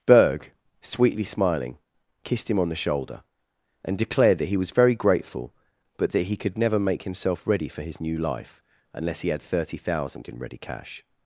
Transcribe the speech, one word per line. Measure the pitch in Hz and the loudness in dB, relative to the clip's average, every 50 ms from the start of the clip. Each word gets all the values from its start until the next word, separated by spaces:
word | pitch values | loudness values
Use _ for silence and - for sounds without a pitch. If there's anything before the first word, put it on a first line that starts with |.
| _ | _
Berg, | - 123 117 98 76 69 76 - - _ _ _ _ _ _ | 10 10 10 10 6 2 -4 -8 -14 _ _ _ _ _ _
sweetly | - - - - 123 123 - 104 104 | -10 -8 0 2 2 2 2 0 -6
smiling, | - - 104 98 90 82 73 64 62 - _ _ _ _ _ _ _ _ _ _ | -6 -2 0 0 0 0 -2 -4 -8 -10 _ _ _ _ _ _ _ _ _ _
kissed | - 123 113 - - | -4 -4 -4 -2 -2
him | 107 98 | 0 0
on | 90 85 | 0 0
the | 80 | -2
shoulder, | - - 85 76 71 65 62 57 - _ _ _ _ _ _ _ _ _ _ _ _ - | -4 -2 -2 -2 -4 -4 -8 -14 -16 _ _ _ _ _ _ _ _ _ _ _ _ -6
and | - 98 | -6 -2
declared | 92 110 - - 135 127 110 95 82 | -2 -2 -2 2 4 6 6 6 4
that | 76 85 | 0 -2
he | 101 | 0
was | 95 92 - | -2 -2 0
very | - 123 123 123 120 | 2 4 4 4 2
grateful, | 110 - 104 92 85 - - - 67 62 62 _ _ _ _ _ _ _ _ _ | 2 2 2 2 2 0 -6 -10 -10 -10 -10 _ _ _ _ _ _ _ _ _
but | - 92 82 | -4 -4 0
that | - 98 90 | 0 -2 -2
he | 95 104 | -2 -4
could | - - 104 92 | -4 -4 -6 -2
never | 110 117 113 107 104 | 0 0 0 2 0
make | 101 98 90 - - | 0 0 -2 -2 -4
himself | 95 92 - - 95 90 - - | -8 -6 -2 -2 -2 -2 -2 0
ready | - 104 92 80 | -2 0 0 -2
for | 69 - - | -8 -8 -10
his | 76 82 78 - | -10 -10 -8 -8
new | 80 80 80 | -6 -4 -2
life | 80 80 78 65 55 58 - - _ _ _ _ _ _ _ - | -2 -2 -4 -4 -6 -10 -16 -20 _ _ _ _ _ _ _ -10
unless | - 80 85 82 - | -6 -6 -4 -4 -2
he | - 87 | -2 -2
had | 78 76 | -4 -4
thirty | - - - 87 80 - - | -4 -4 -4 -4 -2 -4 -8
thousand | 80 - 90 85 78 71 67 - 58 - | -8 -4 -2 -2 -2 -4 -6 -8 -12 -14
in | - 58 | -14 -12
ready | 60 62 - - | -12 -12 -12 -12
cash. | - - - 64 52 - - - - _ _ _ _ _ | -14 -12 -12 -12 -12 -12 -16 -18 -18 _ _ _ _ _